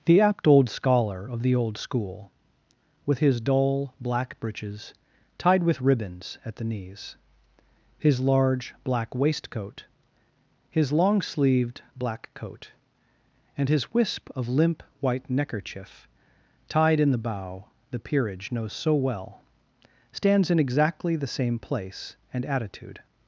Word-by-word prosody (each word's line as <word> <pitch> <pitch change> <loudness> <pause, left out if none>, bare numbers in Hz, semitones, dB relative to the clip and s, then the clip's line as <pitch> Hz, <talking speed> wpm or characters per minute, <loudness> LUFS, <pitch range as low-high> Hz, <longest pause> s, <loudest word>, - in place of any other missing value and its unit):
The 170 +2 +8
apt 210 -5 +3
old 140 -3 +9
scholar 110 -4 0
of 120 -1 -5
the 125 0 +3
old 115 -3 -1
school, 100 -4 -5 0.7
with 145 -3 +1
his 135 -6 +3
dull 135 +1 +1
black 125 0 -3
breeches 105 -2 -8 0.4
tied 180 0 +4
with 165 -5 +2
ribbons 105 -9 -1
at 115 - -8
the - - -9
knees, 100 -3 -8 0.8
his 145 -4 +3
large 130 -1 +2
black 120 -4 -2
waistcoat, 125 -6 -3 0.8
his 150 -3 +1
long 195 +6 +4
sleeved 130 -6 +1 0.2
black 120 -3 -5
coat, - - -13 0.9
and 140 -1 0
his 150 - +1
wisp 235 -3 0
of 125 -2 -3
limp 155 +6 +1 0.2
white 130 0 -1
neckerchief 120 -8 -5 0.6
tied 160 0 +4
in 145 -2 +5
the 125 - +1
bow 95 -4 -7 0.3
the 120 - -5
peerage 110 -6 -3
knows 110 -3 -4
so 155 -1 +1
well, 130 -9 -3 0.7
stands 200 -3 +3
in 170 -2 +4
exactly 155 +5 +1
the 140 -2 -4
same 120 -2 -2
place 100 -5 -7 0.2
and 125 0 -3
attitude. 125 -8 -6
130 Hz, 135 wpm, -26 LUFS, 115-145 Hz, 0.9 s, old